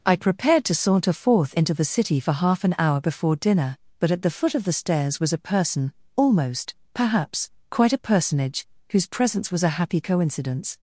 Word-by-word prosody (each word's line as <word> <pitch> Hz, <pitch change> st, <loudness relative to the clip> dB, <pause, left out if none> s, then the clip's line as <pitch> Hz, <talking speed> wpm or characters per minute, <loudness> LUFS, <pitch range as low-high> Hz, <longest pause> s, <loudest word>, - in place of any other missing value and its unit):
I 185 Hz, -1 st, +5 dB
prepared 250 Hz, -, +2 dB
to 175 Hz, -, +1 dB
saunter 185 Hz, +1 st, +2 dB
forth 170 Hz, -, +2 dB
into 165 Hz, 0 st, +1 dB
the 160 Hz, -, -1 dB
city 155 Hz, -, 0 dB
for 145 Hz, -, -2 dB
half 180 Hz, +5 st, +1 dB
an 185 Hz, -2 st, +3 dB
hour 150 Hz, -3 st, +2 dB
before 160 Hz, +1 st, -1 dB
dinner; 150 Hz, -6 st, 0 dB, 0.2 s
but 170 Hz, 0 st, +1 dB
at 180 Hz, 0 st, 0 dB
the 180 Hz, -, +1 dB
foot 325 Hz, -, -2 dB
of 285 Hz, -7 st, -1 dB
the 175 Hz, -3 st, -1 dB
stairs 150 Hz, -2 st, -1 dB
was 160 Hz, -, +1 dB
a 165 Hz, -, 0 dB
person, 150 Hz, -8 st, -1 dB, 0.2 s
almost, 170 Hz, -, +1 dB, 0.2 s
perhaps, 235 Hz, -3 st, -1 dB, 0.2 s
quite 235 Hz, +2 st, +3 dB
a -, -, +2 dB
personage, 150 Hz, -, 0 dB, 0.3 s
whose 195 Hz, -4 st, +2 dB
presence 220 Hz, -5 st, -1 dB
was 175 Hz, 0 st, -1 dB
a 170 Hz, 0 st, +1 dB
happy 170 Hz, -1 st, -1 dB
coincidence. 155 Hz, -4 st, -2 dB
175 Hz, 190 wpm, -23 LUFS, 150-200 Hz, 0.3 s, I